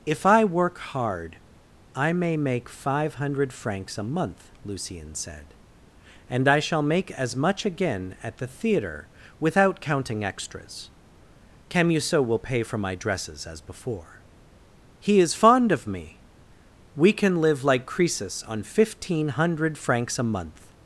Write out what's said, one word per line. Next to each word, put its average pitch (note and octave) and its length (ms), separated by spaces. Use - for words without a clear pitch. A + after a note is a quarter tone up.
"If D3+ 200
I A3 180
work F3 360
hard F#2 600
I C#3+ 180
may E3+ 240
make C3 340
five D3 460
hundred C#3 380
francs G2 460
a G#2 40
month," A#2+ 480
Lucien F2 500
said. D2+ 400
"And B2+ 200
I C#3+ 120
shall D#3 220
make D#3+ 300
as B2+ 240
much E3+ 320
again A#2 560
at A#2 140
the B2+ 100
theatre, G#2 600
without F#3 400
counting C3 440
extras. - 680
Camusot E3 560
will A2+ 140
pay A#2 240
for A2 160
my F#2+ 160
dresses F2 500
as E2 160
before. - 640
He G3+ 220
is F3 160
fond A#3+ 360
of C#3+ 140
me! F2+ 380
We E3+ 180
can F#3 260
live D3+ 240
like C3 220
Croesus - 560
on A2 220
fifteen - 640
hundred D#3 500
francs A#2+ 400
a B2+ 60
month." F#2+ 500